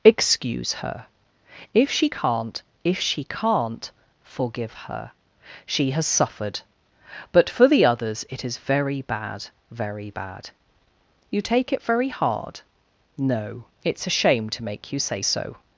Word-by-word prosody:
Excuse 60 - +6
her. - - -8 0.7
If 245 +6 +5
she 310 - +3
can't, 115 - -2 0.2
if 180 +2 +1
she 145 - 0
can't, 170 - -1 0.3
forgive 120 -2 -5
her. - - -9 0.5
She 140 -3 +1
has 160 +2 0
suffered. 105 - +1 0.7
But 175 - +7
for 250 0 +8
the 295 0 +7
others 115 -2 +1
it 130 0 -8
is 120 -1 -4
very 140 0 0
bad, 110 -5 -6 0.2
very 105 -3 -7
bad. 95 -2 -10 0.8
You 205 - 0
take 245 +6 +1
it 270 - -1
very 240 +3 +1
hard? 290 - -3 0.6
No, 120 -3 -2 0.2
it's - - -2
a - - -1
shame 110 -1 +3
to 120 - -4
make 105 +5 -9
you 140 - -2
say - - -1
so." - - 0
125 Hz, 140 wpm, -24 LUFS, 110-185 Hz, 0.8 s, for